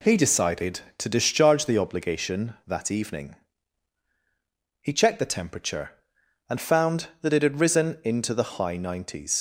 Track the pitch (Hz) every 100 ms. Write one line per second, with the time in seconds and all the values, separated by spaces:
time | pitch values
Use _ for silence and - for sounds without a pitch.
0 | 214 226 139 - 87 87 90 90 - -
1 | 110 117 - - 151 147 - 110 90 90
2 | 87 80 - 92 117 - - 90 - 104
3 | 107 80 69 - _ _ _ _ _ _
4 | _ _ _ _ _ _ _ _ - 147
5 | 220 - - - 87 85 - 82 - _
6 | _ _ _ _ _ 127 - 160 165 165
7 | - _ 156 151 147 143 165 165 160 -
8 | 113 117 113 117 113 - 90 87 90 90
9 | 92 - 73 -